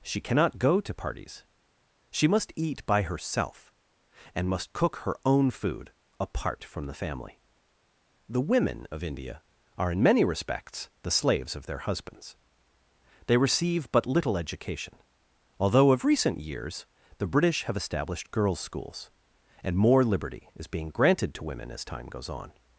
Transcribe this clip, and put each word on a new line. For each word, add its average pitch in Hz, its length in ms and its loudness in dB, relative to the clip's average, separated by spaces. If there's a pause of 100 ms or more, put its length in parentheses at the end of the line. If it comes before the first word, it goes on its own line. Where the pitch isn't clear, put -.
She - 180 -6
cannot 139 380 2
go 170 240 4
to - 120 -8
parties. - 520 -10 (640)
She - 160 2
must 208 300 2
eat 160 300 -4
by 104 160 4
herself, - 720 -6 (640)
and 90 140 -2
must 95 240 -2
cook - 320 0
her - 120 -2 (100)
own 135 240 4
food 64 420 -6 (260)
apart - 460 -4
from 73 220 -8
the 69 140 -10
family. 67 400 -8 (880)
The 120 120 0
women 131 500 0
of 78 140 -6
India 67 380 -8 (360)
are 90 140 0
in 90 100 2
many 202 220 6
respects - 680 -4 (120)
the - 80 -6
slaves 87 440 0
of 71 120 -10
their 78 140 -6
husbands. - 560 -8 (920)
They 123 120 4
receive 165 540 0
but 120 140 4
little 127 320 2
education, - 560 -6 (680)
although 127 320 6
of 127 120 2
recent 277 360 2
years - 460 -10 (320)
the 104 80 -2
British 147 380 2
have 98 120 -4
established 82 560 -6
girls' 101 280 0
schools, - 500 -10 (520)
and 87 140 -2
more 123 280 6
liberty 76 520 -2
is - 120 -12
being 80 220 -4
granted 110 440 2
to - 100 -10
women 60 260 -8
as 58 140 -12
time 62 240 -10
goes 64 220 -10
on. - 240 -10 (240)